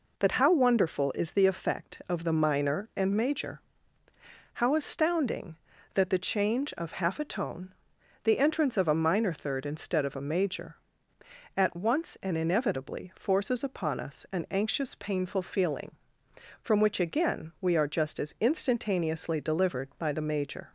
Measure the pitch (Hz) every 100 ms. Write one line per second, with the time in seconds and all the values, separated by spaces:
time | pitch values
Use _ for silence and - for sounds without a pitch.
0 | _ _ 202 - 285 330 247 240 165 -
1 | 139 - 170 - 190 180 - - - -
2 | - 175 170 160 156 143 143 160 220 -
3 | 190 202 247 285 - 147 _ _ _ _
4 | _ _ - - - - 247 302 - -
5 | 320 339 254 - - 160 _ - _ -
6 | 185 185 - 214 208 240 285 - 165 -
7 | 311 - 294 - 139 - 185 _ _ _
8 | _ _ - 220 294 320 285 196 165 160
9 | 160 196 226 156 147 135 143 151 - 165
10 | 139 139 143 165 190 - - - _ _
11 | _ _ - - - - 190 170 208 294
12 | - - 190 160 165 190 247 135 - -
13 | 180 - - 190 208 254 269 - 170 135
14 | 139 - - 185 - 190 214 - 269 -
15 | - 190 180 196 180 - 175 143 - -
16 | _ _ _ - - - - 208 214 -
17 | 170 294 311 - 160 _ 185 170 147 -
18 | 151 - 147 - 233 330 - 240 214 185
19 | 160 160 - 160 151 160 185 127 135 _
20 | 160 151 151 151 143 - -